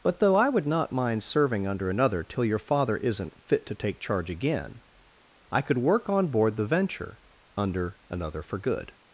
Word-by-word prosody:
But 175 - +1
though 200 -3 +6
I 220 +7 +6
would 215 - +1
not 160 +1 0
mind 120 -4 0
serving 115 -7 +2
under 95 -1 -2
another 95 -4 +2
till 120 +8 -2
your 110 -1 +1
father 140 +1 +1
isn't 100 -9 -4
fit - - 0
to - - -7
take - - -4
charge 90 -4 -2
again, 85 - -3 0.7
I - - +3
could - - 0
work 190 - +3
on 195 -2 +3
board 110 -4 +2
the 105 - -1
Venture 185 - -1 0.4
under 95 -2 -2
another 85 -3 -6
for - - -7
good. - - -3
115 Hz, 190 wpm, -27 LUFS, 95-155 Hz, 0.7 s, though